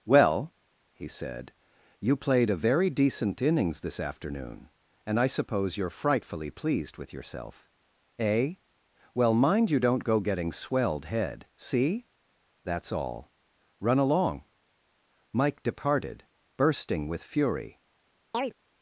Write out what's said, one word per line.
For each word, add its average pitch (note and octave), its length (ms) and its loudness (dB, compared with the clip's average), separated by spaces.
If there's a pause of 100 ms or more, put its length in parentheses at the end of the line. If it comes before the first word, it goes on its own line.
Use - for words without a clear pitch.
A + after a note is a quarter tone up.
"Well," A2+ 460 6 (420)
he - 140 -10
said, B1+ 460 -10 (460)
"you B2+ 180 2
played B2 320 2
a G2+ 60 2
very C3+ 340 2
decent B2+ 500 0
innings B2 420 0
this - 180 -6
afternoon, C#2+ 720 -8 (360)
and G#2+ 140 0
I B2+ 80 2
suppose G2 500 -2
you're F#2 160 -4
frightfully F#2 600 -2
pleased A#2+ 460 -4
with C#2 160 -12
yourself, B1 560 -12 (480)
eh? A#2 380 0 (580)
Well, A#2+ 200 4
mind E3+ 380 4
you C#3+ 100 2
don't B2 240 2
go A2 160 2
getting F2 320 -2
swelled F2+ 540 -2
head. D#2+ 400 -4 (100)
See? D3+ 480 -2 (580)
That's F2 300 -6
all. B1 380 -6 (500)
Run B2 180 2
along." C#3 460 0 (880)
Mike C#3 300 0
departed, - 600 -2 (320)
bursting G#2+ 540 0
with E2 120 -4
fury. D#2+ 600 -4 (1000)